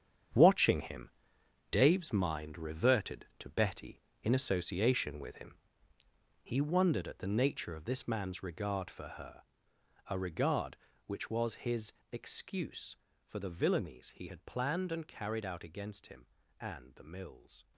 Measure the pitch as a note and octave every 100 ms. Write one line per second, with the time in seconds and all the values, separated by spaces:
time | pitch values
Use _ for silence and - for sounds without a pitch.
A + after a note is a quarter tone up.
0 | _ _ _ A2+ F3+ G3 - D#2+ - C2+
1 | A#1 _ _ _ _ _ _ G2+ C#3 F#3
2 | - G2+ F2 D#2 D#2 D#2 D#2 D#2+ A#2+ A#2+
3 | - A#1+ - _ - - G#2 - A2 -
4 | _ _ G#2+ C3 - F#2 - F2 A2+ B2
5 | - C#2+ C#2 - - - _ _ _ _
6 | - _ _ _ - B2 D3 F3+ F#3+ A2+
7 | - - G2 G#2+ C#3+ C#3 - D#2+ E2 C3
8 | - A2 F#2 F#2 F#2 D#2+ G#2 G2 F2+ -
9 | D2+ - C2+ - _ _ _ _ _ _
10 | - F#2+ F#2 E2 D3 C#3 C#2 - _ _
11 | - G2+ - A2+ A#2 - A#2+ A#2 G#2+ _
12 | _ A#2 - - - F#3+ B2 - - -
13 | _ _ _ G#2 F#2+ E2+ D#3 F3 E2+ B1
14 | - - F2+ E2+ - B2 C3 E3+ F#3 E3
15 | D#3+ - G#2+ A2+ G2+ F2 E2+ F2 G2+ G#2
16 | - B1+ B1 _ _ _ G#2+ D#2 C2 C2
17 | D2+ F#2 F2 B1+ - - _